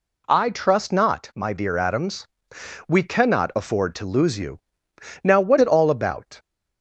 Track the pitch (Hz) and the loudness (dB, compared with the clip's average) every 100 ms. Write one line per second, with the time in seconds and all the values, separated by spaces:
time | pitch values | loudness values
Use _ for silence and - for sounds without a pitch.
0 | _ _ - 165 233 - - 196 - 185 | _ _ 0 0 0 0 2 2 2 0
1 | 214 76 - - 104 98 101 87 90 110 | 0 -2 -8 -8 -6 -4 -2 0 -2 -2
2 | 185 - - _ _ - - - - 180 | -6 -8 -18 _ _ -20 -18 -18 -2 -2
3 | 180 - 247 147 85 107 - 104 92 - | 0 0 2 2 0 -4 -2 -2 -2 -4
4 | 98 107 165 104 78 67 _ _ _ _ | -4 0 0 -2 -10 -12 _ _ _ _
5 | - - 190 196 190 262 254 160 156 131 | -20 -6 2 2 4 2 4 4 4 2
6 | 104 - _ - _ _ _ _ | -2 -6 _ -20 _ _ _ _